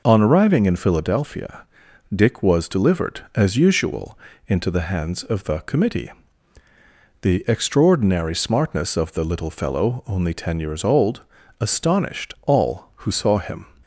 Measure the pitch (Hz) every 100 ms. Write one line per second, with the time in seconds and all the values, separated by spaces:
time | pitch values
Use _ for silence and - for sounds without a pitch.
0 | 120 110 107 165 214 160 98 87 - 82
1 | 76 110 147 - - - - _ _ _
2 | _ 98 110 - 98 85 - 95 120 175
3 | - - - - 98 110 180 185 - 53
4 | 50 - - _ _ 92 92 87 82 92
5 | 78 87 - 90 - 76 - 139 226 -
6 | - - _ _ _ - _ _ _ _
7 | _ _ 98 90 - 110 - 139 165 175
8 | 101 90 82 82 - 113 156 - - -
9 | 82 - 80 85 80 - 71 67 107 123
10 | - 92 85 82 - 82 78 78 101 143
11 | 104 123 _ _ _ _ 107 - 160 190
12 | - - - - - 139 65 - - _
13 | - - 110 104 - 80 - _